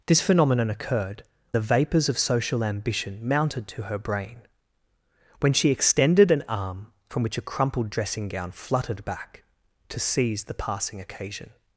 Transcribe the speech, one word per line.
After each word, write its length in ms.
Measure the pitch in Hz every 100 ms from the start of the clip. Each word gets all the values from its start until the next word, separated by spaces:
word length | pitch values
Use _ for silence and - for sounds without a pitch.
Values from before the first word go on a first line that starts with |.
| -
This 140 | 165
phenomenon 480 | - 180 143 123 113
occurred 540 | 104 - 120 95 101 - _ _
the 80 | 117
vapours 500 | 110 123 151 165 143
of 80 | 123
social 460 | - 123 - 123
ambition 640 | 110 104 104 107 - 98 117
mounted 400 | 143 156 127 104
to 160 | -
her 140 | 101 104
brain, 440 | 110 101 98 - _ _ _ _ _ _ _ _ _ _
when 140 | 143
she 160 | 135 151
extended 640 | 131 - - 139 180 190
an 120 | 147 -
arm 440 | 107 95 92 104 _ _
from 140 | 143
which 160 | 113 -
a 40 |
crumpled 480 | - - 135 127 110
dressing 380 | 117 104 - 101
gown 240 | 95 90
fluttered 540 | - - 131 - 101 101
back 380 | 92 - - _ _ _ _ _
to 100 | -
seize 440 | - - 120 107
the 100 | -
passing 460 | - - 98 - 101
occasion. 520 | 92 - 98 - - _ _